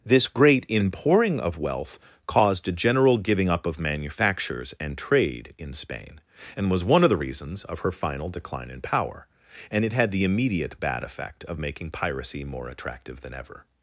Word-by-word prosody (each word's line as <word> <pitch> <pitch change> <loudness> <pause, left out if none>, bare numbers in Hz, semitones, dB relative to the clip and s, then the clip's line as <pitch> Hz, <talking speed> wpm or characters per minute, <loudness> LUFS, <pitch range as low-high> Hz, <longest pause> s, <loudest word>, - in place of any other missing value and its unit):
This 130 +2 +6
great 140 0 +6
inpouring 145 - +3
of 85 -2 -4
wealth 75 -2 -6 0.3
caused 100 -4 +3
a - - 0
general 120 +7 +4
giving 95 -2 +1
up 85 0 -1
of 80 -1 -4
manufactures 75 - -2
and 75 -2 -7
trade - - 0
in - - -12
Spain, - - -7 0.4
and 100 -1 0
was 90 -1 +1
one 175 - +6
of 170 - +7
the 75 - +1
reasons 70 +8 -6
of - - -9
her - - -1
final 75 +4 -5
decline 65 -8 -10
in 65 0 -14
power, - - -3 0.5
and 105 +1 +2
it 110 - -2
had 120 -5 +2
the 95 0 0
immediate 95 -2 0
bad - - -3
effect - - -11
of 85 -2 -9
making 75 +2 -7
piracy 65 +1 -4
more 65 -3 -9
attractive 65 - -12
than 65 - -13
ever. 65 0 -15
90 Hz, 180 wpm, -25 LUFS, 70-110 Hz, 0.5 s, of